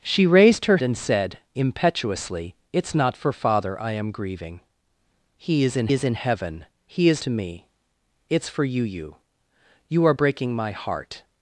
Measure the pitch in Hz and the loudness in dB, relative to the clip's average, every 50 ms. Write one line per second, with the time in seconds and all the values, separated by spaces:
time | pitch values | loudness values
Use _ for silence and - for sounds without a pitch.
0 | _ - - - 190 170 175 185 202 226 220 - - - 196 170 131 123 120 - | _ -2 2 4 4 6 8 8 8 8 6 4 2 2 2 4 4 0 -2 -2
1 | - - 120 101 98 92 - - _ _ _ 139 135 131 - - - 170 - - | 0 0 0 0 0 -2 -6 -12 _ _ _ -2 -2 -2 0 2 0 0 0 0
2 | - 110 95 - - - 92 85 85 90 - _ _ _ - 175 175 - - 156 | -4 -4 -4 -4 -6 -8 -8 -8 -8 -10 -14 _ _ _ -4 -4 -4 0 0 0
3 | 135 127 - - - 147 127 - - 117 107 104 98 95 98 - 110 113 110 107 | 0 0 -2 -2 -4 -4 -4 0 0 2 2 2 0 -2 -8 -6 -6 -6 -4 -4
4 | 104 107 104 - 104 95 95 87 85 82 85 87 _ _ _ _ _ _ _ _ | -6 -6 -6 -6 -8 -8 -8 -8 -10 -14 -14 -16 _ _ _ _ _ _ _ _
5 | _ _ _ _ _ _ _ _ - - 160 147 135 127 117 135 113 113 139 127 | _ _ _ _ _ _ _ _ -4 -2 0 2 2 2 0 -2 0 0 0 0
6 | - 131 120 - - 127 117 101 95 85 80 80 78 _ _ _ _ _ - - | 0 -2 -2 -2 -2 -2 -2 -2 -4 -10 -10 -12 -16 _ _ _ _ _ -4 2
7 | 175 165 160 147 - 135 120 110 98 87 85 87 _ _ _ _ _ _ _ _ | 2 2 2 2 -2 -4 -4 -4 -4 -6 -10 -14 _ _ _ _ _ _ _ _
8 | _ _ _ _ _ _ 160 160 - - - - 143 131 123 123 120 107 95 85 | _ _ _ _ _ _ -4 -4 -4 -4 -4 -4 -4 -2 -2 -2 -4 -4 -6 -8
9 | 78 76 - _ _ _ _ _ _ _ _ _ _ _ _ _ _ _ 156 170 | -12 -12 -16 _ _ _ _ _ _ _ _ _ _ _ _ _ _ _ 0 2
10 | 165 160 147 - 147 143 139 - 131 123 120 117 110 107 98 - - 107 90 73 | 4 4 4 4 2 0 0 0 -4 -4 -4 -4 -4 -6 -8 -8 -6 -6 -6 -6
11 | 67 _ - - _ _ _ _ | -8 _ -18 -20 _ _ _ _